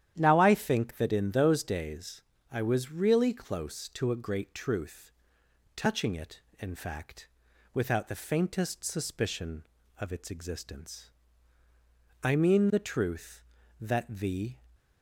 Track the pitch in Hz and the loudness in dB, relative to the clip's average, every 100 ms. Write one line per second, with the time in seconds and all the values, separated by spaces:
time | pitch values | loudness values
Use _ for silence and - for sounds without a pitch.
0 | _ - 156 160 196 208 - 123 117 - | _ 4 6 8 8 6 4 0 0 -2
1 | 117 107 101 117 151 151 - 92 78 78 | 0 2 2 4 4 4 0 -4 -4 -10
2 | - - _ _ _ 117 110 127 131 160 | -12 -18 _ _ _ -4 0 0 -2 0
3 | 202 233 247 233 - 90 76 - - - | 4 4 2 -2 -6 -6 -6 -10 -14 -4
4 | 123 120 120 98 98 - - 101 73 - | -2 -2 -4 -4 -4 -8 -4 -4 -4 -14
5 | - _ _ _ _ _ _ - 220 - | -20 _ _ _ _ _ _ -4 -2 -2
6 | 120 82 78 - _ _ 98 87 90 76 | -4 -4 -10 -16 _ _ -10 -8 -8 -10
7 | - - - _ _ _ _ 127 127 113 | -12 -20 -20 _ _ _ _ -4 0 -2
8 | - 101 - 156 180 - 175 - - 160 | -2 -12 -2 0 0 0 -4 -6 -8 -6
9 | - - 107 - 82 80 - _ _ - | -8 -4 -4 -2 -8 -10 -14 _ _ -12
10 | 92 87 - 85 85 82 - 69 78 - | -8 -8 -10 -12 -8 -10 -10 -16 -16 -18
11 | - _ _ _ _ _ _ _ _ _ | -20 _ _ _ _ _ _ _ _ _
12 | _ _ 127 147 170 196 202 202 - - | _ _ 0 4 6 6 6 2 0 0
13 | 90 82 - - - _ _ _ 110 120 | 0 -2 -12 -20 -20 _ _ _ -2 -2
14 | 117 101 101 92 113 127 - _ _ _ | -2 -4 -2 -2 -6 -8 -20 _ _ _